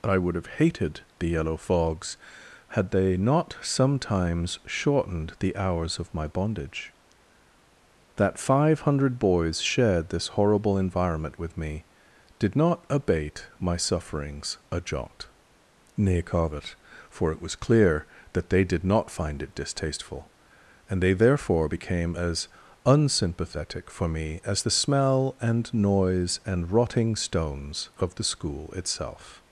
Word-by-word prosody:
I 95 - +3
would 90 -1 0
have 85 - -5
hated 165 +2 0 0.2
the 85 - -1
yellow 80 -1 -1
fogs 80 -2 -1 0.5
had 100 -3 -1
they 95 -1 +3
not 145 - +2
sometimes 95 -11 +1
shortened 90 - -1
the 95 -2 -1
hours 90 -3 -2
of 85 - -9
my 80 -4 -4
bondage. 95 -2 -5 1.2
That - - +1
five 150 +3 +4
hundred 140 -3 +2
boys 85 -5 +2
shared 95 -10 +3
this 85 - -2
horrible 105 -1 +3
environment 90 -5 -1
with 85 0 -9
me 75 -1 -7 0.5
did - - 0
not 170 +3 +3
abate 80 - -1
my 85 -1 -1
sufferings 75 -4 -3
a - - -3
jot; - - -8 0.7
nay 95 -5 +3
covet 80 -4 -3 0.3
for 80 - -1
it 80 - -8
was - - -6
clear 80 -10 +4 0.3
that - - -2
they 95 +1 +5
did 90 -3 -2
not 100 +4 +2
find 75 -4 -5
it - - -11
distasteful, - - -7 0.6
and 95 -2 -2
they 95 +1 +5
therefore 95 - +4
became 85 +2 -3
as 85 -1 -2 0.4
unsympathetic 130 - +2
for 85 - -3
me 80 +1 -5
as 100 0 0
the 115 - -2
smell 135 +3 +3
and 115 0 -1
noise 95 -4 +2
and 90 -2 -3
rotting 115 0 +3
stones 75 -7 -3
of - - -3
the - - -6
school - - -3
itself. - - -6
90 Hz, 135 wpm, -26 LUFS, 85-115 Hz, 1.2 s, they